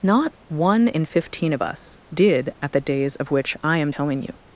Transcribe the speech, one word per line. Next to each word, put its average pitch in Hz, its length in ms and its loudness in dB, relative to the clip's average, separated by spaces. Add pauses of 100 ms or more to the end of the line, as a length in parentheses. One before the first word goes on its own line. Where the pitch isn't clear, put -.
Not 240 300 2 (140)
one 190 400 2
in 160 180 0
fifteen - 480 -2
of 131 100 -2
us - 360 -8 (160)
did 151 480 2
at 143 100 -4
the 143 100 2
days 139 360 -2
of 139 140 -4
which 139 320 0
I 160 140 2
am 147 140 0
telling 143 340 -2
you. - 140 -10 (180)